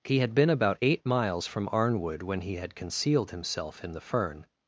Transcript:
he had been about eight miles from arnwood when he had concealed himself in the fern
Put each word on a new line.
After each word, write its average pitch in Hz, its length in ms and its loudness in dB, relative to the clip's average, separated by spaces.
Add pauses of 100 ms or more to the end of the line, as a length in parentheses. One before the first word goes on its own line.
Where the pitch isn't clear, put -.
he 135 160 2
had 123 140 0
been 143 160 6
about 113 320 2
eight 143 240 2
miles 110 420 0
from 101 220 -4
arnwood 95 540 0
when 92 200 -2
he 95 120 -6
had 87 200 -8
concealed 117 560 -2
himself 82 520 -8
in 85 100 -8
the 80 80 -10
fern 80 460 -4 (200)